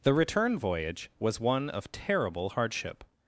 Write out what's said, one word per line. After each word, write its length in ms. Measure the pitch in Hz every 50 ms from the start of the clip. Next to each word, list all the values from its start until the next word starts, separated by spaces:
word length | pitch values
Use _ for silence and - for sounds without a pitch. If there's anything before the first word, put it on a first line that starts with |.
| _
The 120 | 139 139
return 420 | 156 165 - - 208 220 247 240
voyage 540 | 156 110 95 87 80 80 80 87 - - - _ _
was 200 | 110 110 107 -
one 300 | 110 120 131 135 143 147
of 220 | - 101 - -
terrible 580 | - - - - 202 185 123 90 82 85 90
hardship. 560 | 98 - 123 117 110 - - - 85 - _ - _ _ _ _